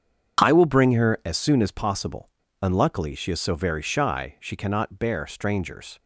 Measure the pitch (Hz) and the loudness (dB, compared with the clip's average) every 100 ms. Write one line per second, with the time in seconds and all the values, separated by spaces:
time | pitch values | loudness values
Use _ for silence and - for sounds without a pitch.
0 | _ _ _ - 104 160 170 131 131 117 | _ _ _ 2 6 6 6 6 4 4
1 | 113 110 - - - 139 101 - 107 98 | 2 0 -4 -4 2 2 2 -2 -4 -4
2 | 85 62 - _ _ _ 98 92 156 - | -6 -10 -16 _ _ _ 0 2 2 0
3 | 78 67 - 85 - 82 90 78 - - | -6 -6 -6 -4 -4 -2 -2 -4 -4 -2
4 | 139 67 67 _ - - 101 104 - 98 | -2 -4 -8 _ -14 -8 -4 -4 -4 -6
5 | 117 92 71 - 104 101 76 50 - - | -4 -4 -8 -6 -4 -4 -6 -12 -18 -20